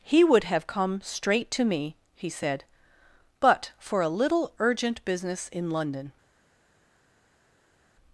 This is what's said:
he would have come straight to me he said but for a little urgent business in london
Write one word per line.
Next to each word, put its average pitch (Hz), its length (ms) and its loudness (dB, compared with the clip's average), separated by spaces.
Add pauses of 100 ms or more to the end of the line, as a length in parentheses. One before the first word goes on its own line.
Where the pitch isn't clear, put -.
he 320 200 6
would 240 220 6
have 170 200 -2
come 190 380 -2
straight - 480 -2
to - 120 -2
me 156 320 -2 (200)
he 175 140 -10
said 147 340 -6 (760)
but - 380 4
for - 240 -4
a 160 80 0
little 285 480 0
urgent 233 480 -2
business 180 440 -6
in 175 200 -6
london 147 420 -6 (2000)